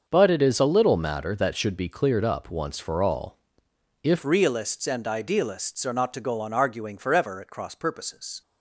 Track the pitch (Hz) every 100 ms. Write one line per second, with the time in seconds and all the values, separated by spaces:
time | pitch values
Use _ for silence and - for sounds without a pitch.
0 | _ 170 196 165 139 120 139 190 220 95
1 | 78 73 82 101 92 - 110 90 90 -
2 | 139 113 110 69 - 82 73 - - 82
3 | 95 69 - _ _ _ _ _ _ _
4 | 143 170 139 190 170 117 107 - - 123
5 | 110 110 107 208 123 95 - - 135 123
6 | 127 135 120 113 107 113 135 113 107 101
7 | 131 170 113 95 - - 92 - 165 -
8 | - - - - _ _